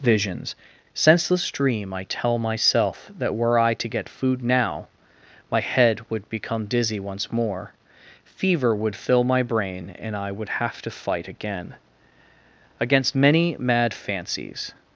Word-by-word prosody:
Visions; 105 -7 +1 0.4
senseless 170 +3 +5
dream! 110 -9 -1
I 95 0 -5
tell 120 +5 -1
myself 110 -1 +1
that - - -1
were 120 +1 +3
I 115 0 +4
to 115 - -4
get - - -5
food 130 -1 -2
now 125 +1 +1 0.6
my - - +3
head 120 -3 +3
would 110 -2 -5
become 110 0 -4
dizzy 110 -1 0
once 100 0 -5
more, 105 -4 -3 0.6
fever 165 -12 +2
would 110 -1 -2
fill 125 +4 +3
my 130 0 +3
brain, 100 -6 -3
and 110 -2 -5
I 100 -1 -4
would 105 +1 -7
have - - -3
to - - -5
fight - - -4
again 100 -4 -7 1.1
against 135 +3 +3
many 150 +5 +5
mad 120 -2 +2
fancies. - - -6
115 Hz, 145 wpm, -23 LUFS, 105-125 Hz, 1.1 s, senseless